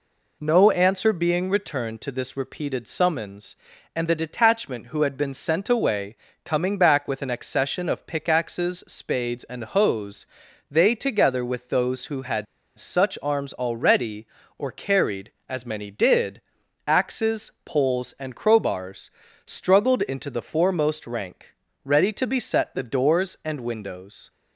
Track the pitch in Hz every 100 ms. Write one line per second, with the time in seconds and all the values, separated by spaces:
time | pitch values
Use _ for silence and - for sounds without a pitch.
0 | _ _ _ _ 151 170 208 170 185 196
1 | 220 180 175 175 185 202 - 139 113 113
2 | - 127 127 - 131 - 147 131 113 -
3 | 180 147 101 101 - - - - _ 170
4 | 165 160 160 - 226 226 - 120 117 151
5 | 143 135 139 131 - 165 196 240 147 104
6 | 101 - _ _ - 156 180 202 170 147
7 | - 135 131 123 - 143 139 - 175 127
8 | - 160 - 160 165 - 175 180 - -
9 | - 131 120 120 - 123 117 196 208 113
10 | 101 98 - - - _ _ 147 190 233
11 | 269 208 151 127 123 123 _ 131 123 127
12 | - 139 131 113 107 _ _ - - 180
13 | 202 - 147 143 139 - 123 117 156 220
14 | 117 104 - _ _ _ 139 - - 196
15 | 135 98 101 _ - 131 123 107 104 101
16 | 247 196 101 101 _ _ _ _ - 160
17 | - - 220 220 - _ - 151 135 123
18 | 123 - 135 127 214 220 123 95 92 95
19 | - _ - _ - - - 196 220 254
20 | - 135 139 117 - 156 185 175 151 151
21 | 131 117 95 - - _ _ _ 135 143
22 | 202 214 233 254 - 147 - - 120 131
23 | 135 170 190 - 156 147 117 113 98 90
24 | 95 - - _ _